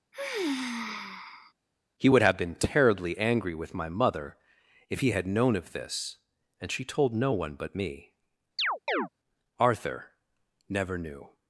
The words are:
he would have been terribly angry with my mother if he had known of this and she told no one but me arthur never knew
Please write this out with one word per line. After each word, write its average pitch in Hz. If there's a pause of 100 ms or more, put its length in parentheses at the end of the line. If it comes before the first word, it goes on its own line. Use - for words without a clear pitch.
(2000)
he 131
would 127
have 95
been 85
terribly 95
angry 110
with 78
my 85
mother 85 (540)
if 92
he 127
had 90
known 110
of 87
this - (420)
and 92
she 131
told 131
no 131
one 82
but 76
me 85 (1400)
arthur 110 (580)
never 95
knew 76 (180)